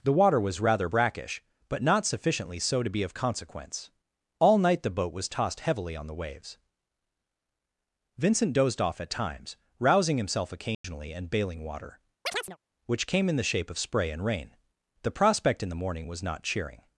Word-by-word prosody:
The 140 +1 +4
water 195 +1 +7
was 100 -2 -2
rather 110 -2 +3
brackish, 115 - 0 0.3
but - - -3
not 210 0 +5
sufficiently 155 - -1
so 125 +8 +2
to 115 - -3
be 105 0 -1
of 95 - -6
consequence. - - -5 0.5
All 215 - +9
night 180 -3 +4
the 110 - 0
boat 90 -3 -3
was 95 +1 -4
tossed - - -2
heavily 85 -2 -2
on 75 -1 -10
the 80 - -10
waves. 80 -1 -10 1.6
Vincent 215 +5 +3
dozed 135 -4 +3
off - - -1
at - - -8
times, - - -5 0.2
rousing 165 +3 +5
himself 95 -5 -2
occasionally 85 -5 -7
and 90 0 -9
bailing 90 -6 -2
water, 75 -2 -11 0.9
which 120 -1 0
came 185 0 +2
in 160 - +1
the 120 - +1
shape - - 0
of - - -7
spray 80 - 0
and 85 +6 -7
rain. 105 - -3 0.5
The - - -1
prospect 210 - +3
in 100 - -3
the 85 - -7
morning 85 -2 -5
was 85 0 -9
not - - -5
cheering. - - -4
105 Hz, 180 wpm, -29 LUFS, 85-140 Hz, 1.6 s, All